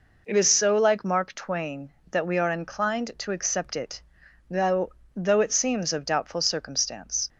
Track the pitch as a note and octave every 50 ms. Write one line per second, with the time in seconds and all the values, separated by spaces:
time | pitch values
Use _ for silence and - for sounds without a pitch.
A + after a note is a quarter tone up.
0 | _ _ _ _ _ - G#3+ G3+ G3 - - - G#3+ G3+ G#3 G#3+ A3 G#3+ G#3+ G#3
1 | - F#3+ F3+ F#3 F#3 - - - - - F#3 F3 E3 D3+ C#3 C#3 C#3 C#3 _ _
2 | _ - - F3+ D#3+ F3 F3+ F3 F3 E3+ E3 E3+ E3+ - - - G#3 G#3+ A3 A#3
3 | A#3+ A3 - - - G#3 G3 F#3 - - - F#3 F3+ - - D3+ A#2+ - - -
4 | - _ _ _ - - - _ _ _ F3+ F#3+ F#3+ F#3 F#3 F#3 F3+ - - -
5 | - - _ G#3 F3 G3 G3+ G#3 G#3+ - - - - B3+ B3 G#3+ F3+ D#3 E3 D3+
6 | C#3+ - D#3 D3 - - - E3+ E3+ - - D#3 - - C#3 C3+ - - A#2+ G#2
7 | F#2 - - - - - _